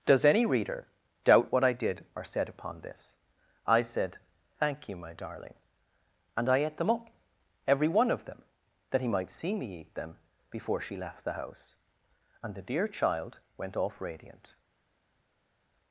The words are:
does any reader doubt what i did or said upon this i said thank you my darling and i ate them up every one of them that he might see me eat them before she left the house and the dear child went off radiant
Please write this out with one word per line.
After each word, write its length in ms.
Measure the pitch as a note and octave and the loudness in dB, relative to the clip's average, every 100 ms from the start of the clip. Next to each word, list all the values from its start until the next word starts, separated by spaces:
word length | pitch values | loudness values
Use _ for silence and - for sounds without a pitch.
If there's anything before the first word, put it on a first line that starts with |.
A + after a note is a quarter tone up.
does 200 | - C3+ | 6 6
any 200 | C#3+ F#3+ | 6 4
reader 420 | A#3 B2+ G2 A#1+ - _ _ _ | 2 0 0 -6 -10 _ _ _
doubt 280 | - A2 A#2 | 8 8 6
what 120 | B2+ | 2
i 100 | B2+ | 2
did 320 | B2 G#2+ F#2 - | 2 -2 -4 -10
or 80 | - | -12
said 260 | F#2 A2+ F#2 | -6 -4 -4
upon 320 | - F2+ E2 | -6 -12 -10
this 340 | - - - - _ _ _ _ - | -12 -14 -20 -20 _ _ _ _ 4
i 140 | A#2 | 4
said 340 | A#2+ A#2 F#2 - _ _ _ _ | 4 -2 -2 -4 _ _ _ _
thank 300 | D3+ C#3+ - | -2 -2 -8
you 60 | |
my 180 | F2+ E2 | -10 -10
darling 400 | E2 F2 E2+ - - _ _ _ _ _ _ _ | -10 -10 -10 -14 -18 _ _ _ _ _ _ _
and 140 | - A#2+ | -2 2
i 160 | C3 | 2
ate 120 | D3+ D3+ | 2 -2
them 120 | E3+ | 0
up 200 | A#3 - _ _ _ _ _ - | 0 -4 _ _ _ _ _ 0
every 200 | C#3 D3+ | 2 4
one 240 | F#3 B3 | 4 2
of 140 | C3+ | 0
them 160 | - - _ _ _ _ _ | -4 -16 _ _ _ _ _
that 120 | B2+ | 0
he 60 | B2+ | 2
might 240 | G2 F#2 | 0 -2
see 240 | - E3+ | -6 -4
me 280 | G#3+ A#2 E2+ | -4 -4 -8
eat 120 | D#2 | -8
them 240 | - D#2+ D#2+ _ _ _ | -8 -8 -12 _ _ _
before 320 | A2+ - F#2+ | -8 -2 -2
she 140 | - F#2+ | -2 -8
left 280 | F2+ - | -8 -6
the 100 | - | -6
house 420 | E2+ C2 - - - _ _ _ _ _ _ | -6 -8 -12 -20 -20 _ _ _ _ _ _
and 140 | A2 G2 | -10 -10
the 60 | |
dear 260 | F#2 C#3 G#3+ | -6 -4 -4
child 520 | - G#2 E2 F#2+ - _ - | 0 0 0 -6 -14 _ -10
went 180 | F#2+ G2+ | -6 -2
off 260 | G2 - | -2 -4
radiant 520 | F#2 D#2 - - - - _ _ _ _ _ _ _ _ _ _ _ _ _ | -8 -8 -16 -16 -18 -18 _ _ _ _ _ _ _ _ _ _ _ _ _